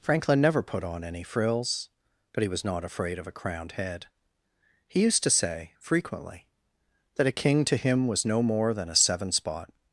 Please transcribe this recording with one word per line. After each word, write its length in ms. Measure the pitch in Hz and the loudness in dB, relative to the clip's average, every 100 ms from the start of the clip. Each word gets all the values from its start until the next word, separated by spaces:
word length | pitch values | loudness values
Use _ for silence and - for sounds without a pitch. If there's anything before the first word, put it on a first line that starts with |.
Franklin 400 | - 156 - 139 | 2 2 4 6
never 220 | 151 151 | 6 4
put 200 | - 98 | -2 -6
on 200 | 87 85 | -4 -6
any 180 | 85 87 | -8 -8
frills, 680 | 85 117 110 117 120 - - _ _ _ _ | -6 -2 0 0 -2 -6 -8 _ _ _ _
but 80 | - | -2
he 80 | 104 | -2
was 160 | 90 | -2
not 180 | 104 87 | -2 -4
afraid 360 | 87 - 90 90 | -6 -6 -4 -4
of 80 | 90 | -10
a 40 | |
crowned 420 | - 98 85 80 | -8 -8 -6 -8
head. 340 | - 95 87 - _ _ _ _ _ _ _ _ | -8 -6 -8 -14 _ _ _ _ _ _ _ _
He 160 | 185 | 2
used 180 | 226 - | 4 4
to 60 | - | 2
say, 440 | - 87 82 82 _ | 2 0 -6 -10 _
frequently, 720 | - 165 - 85 - - _ _ _ _ _ _ _ | -2 -2 -2 -10 -10 -16 _ _ _ _ _ _ _
that 120 | - 135 | 2 2
a 60 | |
king 320 | - 147 147 | 4 2 4
to 100 | 143 | 2
him 320 | 123 131 127 127 | 2 2 2 2
was 180 | 101 | 0
no 160 | 110 110 | 0 2
more 320 | 117 107 110 | 2 2 0
than 160 | 107 82 | -2 -2
a 60 | |
seven 380 | 82 - 87 95 | 2 2 2 -2
spot. 380 | - - 80 85 _ _ | -4 -4 -8 -10 _ _